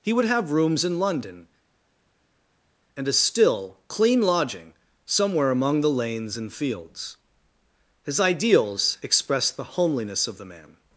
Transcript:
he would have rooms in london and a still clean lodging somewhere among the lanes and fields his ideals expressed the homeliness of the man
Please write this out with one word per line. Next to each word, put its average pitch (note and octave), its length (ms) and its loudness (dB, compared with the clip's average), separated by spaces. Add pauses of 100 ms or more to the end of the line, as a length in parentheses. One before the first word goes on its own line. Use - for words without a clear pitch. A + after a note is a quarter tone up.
he G#3+ 100 0
would A#3+ 120 4
have A3 260 0
rooms D#3+ 320 2
in F3 160 -2
london A2 480 -4 (1500)
and C3+ 100 -6
a C#3 60 0
still A#2 640 2 (120)
clean A#3 340 2
lodging C#3+ 500 0 (320)
somewhere F3 460 0
among C3+ 320 2
the D3+ 80 2
lanes A2+ 480 -4
and A2 140 -8
fields G2+ 680 -8 (880)
his D3 160 -4
ideals D#3+ 840 2
expressed - 560 -2
the - 160 -12
homeliness B2 540 0
of F#2+ 120 -12
the F#2+ 80 -14
man D#2 320 -20 (200)